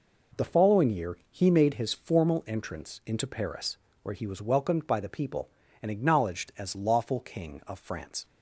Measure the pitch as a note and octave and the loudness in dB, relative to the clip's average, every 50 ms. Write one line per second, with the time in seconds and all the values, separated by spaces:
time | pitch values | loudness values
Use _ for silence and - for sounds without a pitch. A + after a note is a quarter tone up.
0 | _ _ _ _ _ _ - - A#2+ - - E3+ F#3 G3+ G#3+ G3 D#3 A#2+ G#2 F2+ | _ _ _ _ _ _ -6 -6 -6 2 4 6 6 6 6 6 4 2 2 -2
1 | E2 F2 F2 _ _ _ _ - F3+ F#3 F3 D#3+ D3+ D3 C#3+ - A#2 G#2 - _ | -4 -6 -8 _ _ _ _ 4 4 6 6 6 6 4 2 -2 -4 -4 -6 _
2 | _ - E3 E3 D#3+ E3 E3 E3 - - A2 A2 - - E2+ D#2 D2 - - - | _ 2 2 4 4 4 0 -2 -2 -4 -6 -6 -6 -6 -10 -10 -12 -14 -18 -16
3 | _ - A2 A2 - B2+ - - G#2 E2 D2 - - - - _ _ _ _ _ | _ -6 -4 -4 -4 -6 -4 -6 -6 -6 -6 -8 -8 -10 -10 _ _ _ _ _
4 | _ - G2+ - A2 G2+ F#2+ F#2 G#2 A2 B2+ C#3 C3+ - E3+ E3 - - A#2 G#2+ | _ -10 -8 -6 -6 -8 -8 -8 -2 0 0 0 2 0 -2 -2 0 0 -2 -2
5 | F#2 F#2+ - - D3 C3 - C#2+ C2+ _ _ _ _ _ _ _ - G#2+ G#2+ G#2 | -2 -8 -6 -6 -6 -4 -4 -8 -8 _ _ _ _ _ _ _ -8 -6 -6 -2
6 | A#2+ D#3+ D#3+ D3 B2 G2 E2+ - - - _ - G2+ F#2 - G2 G2 G#2+ A#2 A#2 | 2 2 2 4 2 0 -4 -6 -10 -10 _ -10 -10 -8 -8 -4 0 2 2 2
7 | A2+ - C3+ A#2+ - - - G#2 F2 D2+ C#2+ C2+ - - F#2+ - _ - F#2 D#2+ | 2 0 -4 -4 -4 -8 -12 -10 -10 -10 -12 -14 -12 -14 -14 -14 _ -10 -8 -8
8 | - - - - - _ _ _ | -8 -10 -12 -14 -14 _ _ _